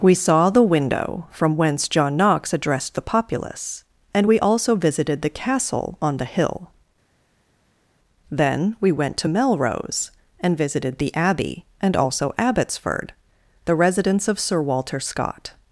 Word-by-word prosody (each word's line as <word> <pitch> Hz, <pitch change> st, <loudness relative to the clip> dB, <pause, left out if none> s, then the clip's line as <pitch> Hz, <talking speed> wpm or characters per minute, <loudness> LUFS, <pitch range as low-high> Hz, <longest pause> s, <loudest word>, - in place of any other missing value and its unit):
We 185 Hz, -1 st, +8 dB
saw 170 Hz, -1 st, +4 dB
the 240 Hz, +5 st, +6 dB
window 165 Hz, -, 0 dB
from 160 Hz, -2 st, 0 dB
whence 155 Hz, -3 st, +1 dB
John 145 Hz, -3 st, +1 dB
Knox 195 Hz, -1 st, +3 dB
addressed 145 Hz, -5 st, -2 dB
the -, -, -5 dB
populace 225 Hz, 0 st, -3 dB, 0.3 s
and 205 Hz, +1 st, +4 dB
we 220 Hz, +1 st, +6 dB
also 225 Hz, +3 st, +3 dB
visited 155 Hz, -5 st, 0 dB
the 150 Hz, -, -1 dB
Castle 255 Hz, -6 st, -2 dB
on 145 Hz, -3 st, 0 dB
the 125 Hz, -, -3 dB
hill. 125 Hz, -, -3 dB, 1.6 s
Then 160 Hz, +8 st, 0 dB
we 195 Hz, -1 st, +4 dB
went 145 Hz, -4 st, -2 dB
to 165 Hz, -, 0 dB
Melrose 240 Hz, +10 st, 0 dB, 0.3 s
and 175 Hz, -2 st, +1 dB
visited 140 Hz, -4 st, -2 dB
the 145 Hz, -2 st, -3 dB
Abbey 175 Hz, +1 st, -1 dB
and 195 Hz, -1 st, +1 dB
also 135 Hz, +1 st, 0 dB
Abbotsford, 250 Hz, +2 st, -1 dB, 0.5 s
the 170 Hz, -, +2 dB
residence 195 Hz, +4 st, +2 dB
of 210 Hz, -1 st, 0 dB
Sir 180 Hz, -5 st, +1 dB
Walter 135 Hz, -1 st, -2 dB
Scott. -, -, -5 dB
170 Hz, 145 wpm, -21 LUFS, 145-200 Hz, 1.6 s, We